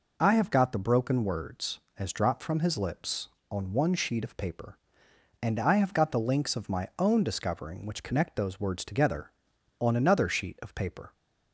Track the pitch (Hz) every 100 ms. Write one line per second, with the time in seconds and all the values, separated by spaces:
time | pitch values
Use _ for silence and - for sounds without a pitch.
0 | _ _ 175 226 208 131 127 107 98 123
1 | 123 127 101 85 71 - - - _ -
2 | 98 - 107 120 - 160 170 110 95 -
3 | - - - _ _ 101 95 107 165 180
4 | - 117 - - 92 - - - _ _
5 | _ _ _ _ 117 110 117 202 190 165
6 | 156 123 113 139 147 120 101 92 92 -
7 | 190 226 139 - 92 104 - 98 101 -
8 | - 131 - - 98 95 101 90 - 107
9 | 147 73 - _ _ _ _ _ 120 117
10 | 143 196 95 - 90 - - - 92 -
11 | - _ _ _ _